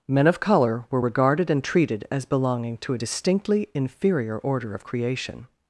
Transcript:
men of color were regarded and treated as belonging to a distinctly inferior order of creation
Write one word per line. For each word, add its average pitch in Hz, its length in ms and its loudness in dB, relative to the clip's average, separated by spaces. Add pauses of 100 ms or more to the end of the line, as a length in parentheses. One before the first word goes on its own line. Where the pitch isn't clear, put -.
men 139 200 4
of 175 120 4
color 120 500 2
were 131 120 0
regarded 135 520 2
and 139 120 2
treated 127 480 0
as 131 140 -4
belonging 123 540 -2
to - 140 -6
a 117 60 -2
distinctly 196 760 0
inferior 135 640 0
order 120 360 -2
of - 120 -10
creation 123 640 -4 (220)